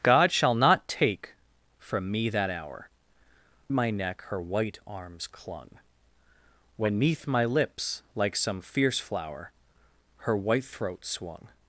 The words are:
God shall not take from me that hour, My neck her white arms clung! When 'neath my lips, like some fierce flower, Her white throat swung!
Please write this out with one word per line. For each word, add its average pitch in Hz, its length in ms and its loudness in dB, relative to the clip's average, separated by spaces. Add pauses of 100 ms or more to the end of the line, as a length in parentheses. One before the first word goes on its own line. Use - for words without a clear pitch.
God 147 280 6
shall 127 240 2
not 139 320 4
take - 480 -2 (420)
from 95 320 -4
me 110 200 0
that 101 200 0
hour, 78 380 -10 (840)
My 120 180 2
neck 95 380 -4
her 95 140 -4
white 101 440 -2
arms 90 420 -12
clung! - 480 -14 (1000)
When 104 200 2
'neath 151 300 2
my 123 160 2
lips, - 580 -2 (140)
like 101 180 2
some 95 280 -4
fierce 135 380 0
flower, 80 520 -8 (720)
Her 113 120 2
white 113 300 0
throat - 400 -8
swung! - 440 -10 (180)